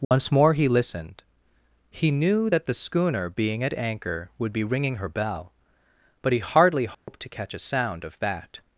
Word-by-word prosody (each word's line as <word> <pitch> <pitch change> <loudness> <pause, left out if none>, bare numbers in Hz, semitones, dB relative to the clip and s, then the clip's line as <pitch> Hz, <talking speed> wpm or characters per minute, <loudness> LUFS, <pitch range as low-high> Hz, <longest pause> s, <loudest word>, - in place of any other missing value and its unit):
Once 135 +1 +3
more 150 +3 +6
he 150 -2 +3
listened. 95 -9 0 0.7
He 160 - +1
knew 195 +10 +2
that 165 -5 +1
the 125 - 0
schooner, 170 - 0
being 110 +5 -2
at 135 - -3
anchor, 95 -7 -5
would 110 -3 -3
be 110 - -1
ringing 130 +3 -1
her 95 -2 -6
bell; 95 -1 -5 0.7
but 130 - +1
he 120 - +3
hardly 155 -2 +4
hoped 95 -6 -14
to - - -8
catch - - -9
a - - -9
sound - - -1
of - - -13
that. - - -5
125 Hz, 185 wpm, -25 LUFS, 105-150 Hz, 0.7 s, more